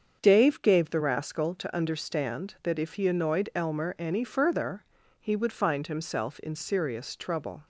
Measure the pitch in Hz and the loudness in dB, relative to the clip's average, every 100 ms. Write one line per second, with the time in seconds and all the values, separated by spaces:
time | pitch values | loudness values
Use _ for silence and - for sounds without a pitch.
0 | _ _ 208 202 269 - - 180 160 165 | _ _ 6 8 6 4 4 4 4 0
1 | 147 131 - - 160 180 - 170 160 156 | 0 -2 -4 -2 -4 -4 -6 -2 -2 -4
2 | - 160 131 120 196 - 175 156 160 - | -4 -2 -2 -4 -8 -6 -4 -2 -4 -2
3 | 190 175 160 160 202 180 165 151 165 185 | 0 2 0 0 -2 -2 -2 -2 -4 -4
4 | 165 190 247 - 302 202 120 196 _ _ | -4 -4 -2 0 2 0 -4 -8 _ _
5 | _ _ - 214 233 - 185 143 147 156 | _ _ -4 0 -2 0 0 0 -2 -6
6 | 165 135 113 - - 156 - 196 151 117 | -4 -4 -4 -6 -10 -8 -2 -2 -2 -4
7 | 135 - - 165 151 92 | -8 -10 -4 -4 -4 -10